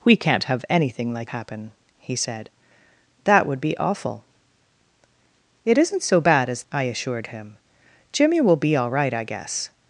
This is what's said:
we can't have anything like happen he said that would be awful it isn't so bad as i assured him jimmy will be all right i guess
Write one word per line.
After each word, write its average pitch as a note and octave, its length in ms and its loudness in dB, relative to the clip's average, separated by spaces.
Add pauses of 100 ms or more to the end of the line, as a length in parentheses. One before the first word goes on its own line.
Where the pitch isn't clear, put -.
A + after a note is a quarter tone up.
we A#3 120 8
can't A#2+ 300 0
have B2+ 240 -4
anything B2+ 440 -2
like A#2 180 -8
happen G#2+ 440 -12 (280)
he B2+ 160 -8
said A2 340 -8 (760)
that G3+ 200 6
would C3+ 140 -4
be D#3 180 -4
awful D3 460 -4 (1400)
it A3+ 120 4
isn't F4 240 0
so F3 200 2
bad C#3 260 4
as B2 240 -8
i C#3+ 120 -4
assured A#2+ 440 -6
him G#2+ 300 -16 (560)
jimmy D#4 280 2
will F#3 160 6
be D3+ 200 0
all A#2+ 140 -2
right C3+ 240 -2
i A2+ 100 -6
guess - 460 -10 (180)